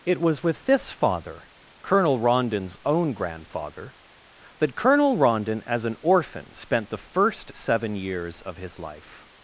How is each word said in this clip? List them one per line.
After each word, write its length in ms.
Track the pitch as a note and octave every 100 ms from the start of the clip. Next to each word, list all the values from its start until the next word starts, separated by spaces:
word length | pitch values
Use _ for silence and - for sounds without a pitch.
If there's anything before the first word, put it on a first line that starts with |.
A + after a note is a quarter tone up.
It 160 | - F3
was 240 | E3+ D3
with 220 | E3+ D#3
this 240 | - C4+ -
father, 600 | - A#2+ F2 E2 D#2+ - - - -
Colonel 360 | - G3 E3+ B2+
Rondon's 600 | A#2+ B2 B2 G#2 F#2 -
own 300 | C#3+ D#3+ E3+
grandfather, 840 | G2 F2 E2 E2 E2 D2+ - G#2 - - - - - - -
that 180 | D3+
Colonel 400 | - B3+ C#4+ C#4+ G#3+
Rondon 440 | C3 A2 G#2+ A2 -
as 180 | A#2+
an 100 | A2+ A2
orphan 540 | D#3+ F#3 D3 - C#2
spent 340 | - - A#2 G#2
the 80 | -
first 540 | - F3+ G#3+ - -
seven 420 | - - A2+ A2 G#2
years 440 | F#2+ F2+ E2+ E2+
of 160 | F#2+ E2+
his 220 | F2+ -
life. 500 | D#2+ D2+ - - - -